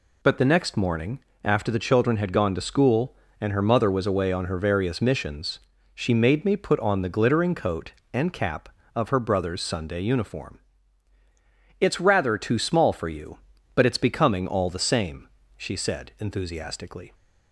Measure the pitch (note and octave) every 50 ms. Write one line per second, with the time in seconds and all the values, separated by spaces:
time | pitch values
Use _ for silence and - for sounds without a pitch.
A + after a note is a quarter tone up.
0 | _ _ _ _ _ C#3 C#3 - B2+ C3 D#3+ F3+ - - - A2+ F#2+ F2+ E2 D#2+
1 | D#2+ F#2+ B2+ - _ _ _ _ - G#2 G#2 G#2+ - - A2 A2+ - - C#3 B2
2 | G#2 A#2+ A#2 G2+ G#2 F#2+ F2+ G#2+ G#2 G2+ F#2+ F2+ - - - C#3 C#3 C3 A2+ A2
3 | B2+ - _ _ _ _ _ _ - G#3 G2+ G2+ G2+ G#2 A#2+ B2 A#2+ G2+ F#2+ F#2+
4 | F#2 G2+ F#2+ G2 F#2+ F#2+ F#2 F#2 F#2 F2+ F#2+ F2+ G2 G#2 G2+ G2 F#2+ F2 F2 -
5 | A2+ B2 C3+ - - D2 D2 - - - - - _ _ _ _ _ _ _ -
6 | - - A#2+ A2+ A2+ B2 D3 D#3 - G3 G#3 - - - D3+ - A#2 G#2+ G2+ G2
7 | F#2 F2+ F2+ A2 A2 B2 D3 D#3+ F3 F3+ E3+ - - F#2 E2+ D#2+ - - - _
8 | _ _ - A#2 D3+ F3+ - - - F2 D2+ D2+ _ - _ _ _ _ _ A#2
9 | A2 - C3+ C3 A2+ A2 G#2 F#2+ E2+ F2 E2+ F2+ - - - E2 D#2+ D2+ E2 F2
10 | F#2+ A2 C3+ B2+ G2 - - D#2+ - - - - _ _ _ _ _ _ _ _
11 | _ _ _ _ _ _ _ _ _ _ _ _ _ _ _ _ F#3+ F#3 - -
12 | F3 G3 G3 F#3+ C#3 B2 A2 G2+ - - B2 A2 - - - E3 D#3 A#2 F#2+ -
13 | - E2 D#2 D2 D#2 D#2 - - - _ _ _ _ _ _ - B2+ B2 - -
14 | - B2 - - D#3+ C3+ G2+ F2+ F#2 - - F#2+ F2+ F2+ E2 F#2 - - C#3 A#2+
15 | G2+ E2 C#2 C2 - _ _ _ _ _ _ _ - - G2+ - - - F2+ C#2+
16 | - - _ _ G#2+ G2+ - G2+ F#2 E2+ E2+ D#2+ D#2 - - - F2 F2 - F#2
17 | - - _ _ _ _ _ _ _ _